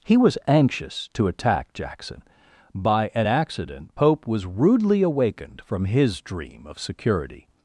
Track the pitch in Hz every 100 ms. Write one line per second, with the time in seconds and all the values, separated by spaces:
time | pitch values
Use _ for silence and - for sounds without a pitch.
0 | - 240 233 - - 151 135 - - -
1 | - - 95 - - 87 - - 69 -
2 | - - _ _ _ _ _ 98 98 107
3 | 110 117 107 127 160 - 71 69 80 -
4 | 147 156 113 110 92 95 160 247 208 202
5 | 185 139 117 - - - - 98 95 123
6 | 135 90 - 90 67 - 73 - - -
7 | 120 92 67 62 _ _